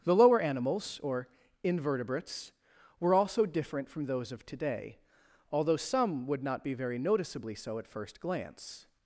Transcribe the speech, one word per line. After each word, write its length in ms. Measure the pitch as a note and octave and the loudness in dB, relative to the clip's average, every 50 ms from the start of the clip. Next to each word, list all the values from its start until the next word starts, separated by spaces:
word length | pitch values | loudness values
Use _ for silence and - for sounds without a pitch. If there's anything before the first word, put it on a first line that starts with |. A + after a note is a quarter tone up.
| _ | _
The 120 | E3+ F3+ | 4 6
lower 260 | G3 A#3+ B3 B3 A3 | 8 8 8 8 6
animals 580 | E3+ D3+ C3+ B2+ B2 C3 E3+ G#3 - - - - - | 4 0 -2 0 0 0 -2 -2 -4 -8 -10 -6 -4
or 240 | C#3 B2+ B2 B2+ - _ _ _ _ _ _ - | -4 -4 -4 -6 -8 _ _ _ _ _ _ -2
Invertebrates 880 | F3+ F3 E3+ C#3 D3 C#3 B2 B2 A2 B2+ D3+ - - - - - - _ _ _ _ _ _ - - _ _ | -2 0 0 0 0 -2 -2 -2 -2 -4 -4 -4 -8 -12 -12 -12 -16 _ _ _ _ _ _ -20 -20 _ _
were 140 | F3 F3 F#3 | 4 6 6
also 320 | F#3+ G3+ F#3+ - A#3+ G#3+ | 6 6 4 2 2 2
different 420 | F#3 D#3 E3 D3 - - - C3+ | 2 2 -2 -4 -2 -6 -6 -6
from 180 | - - D#3+ D3 | -6 -6 -6 -4
those 260 | C3+ C3 B2+ A#2+ G#2+ | -2 -2 -4 -4 -6
of 140 | C3 A2 - | -10 -12 -12
today, 520 | - - - D#3 D3 A#2+ G#2+ G#2 G#2+ G#2 _ _ _ _ _ _ _ _ _ _ _ | -14 -8 -4 -2 -2 -2 -4 -6 -10 -14 _ _ _ _ _ _ _ _ _ _ _
although 260 | - D3 D#3 D#3 D#3+ | -2 0 2 2 2
some 480 | D3+ - - - C4 B3 G#3 D#3+ C3 B2 | 0 0 -2 0 2 2 2 0 -4 -2
would 180 | C3+ C#3+ C3 C3 | -2 -4 -2 -2
not 200 | C#3 C3 - - | -4 -4 -4 -4
be 100 | C#3 C3 | -6 -4
very 240 | A#2+ C3 B2 B2 | -4 -4 -4 -2
noticeably 560 | A#2+ C3+ F3+ G#3+ G#3+ E3+ - - D3 G#2 A2+ G#2 | -2 2 2 2 2 0 -4 -8 -8 -8 -8 -10
so 240 | - - A#2 A2 | -8 -8 -8 -8
at 100 | A2+ A2 | -8 -8
first 320 | - - G#2+ G#2 - - - | -8 -8 -10 -10 -10 -12 -10
glance. 680 | - E3+ F#3 D3 F#2 D#2+ - - - - - - - _ _ _ _ | -6 -6 -4 -4 -6 -10 -14 -16 -18 -16 -16 -18 -20 _ _ _ _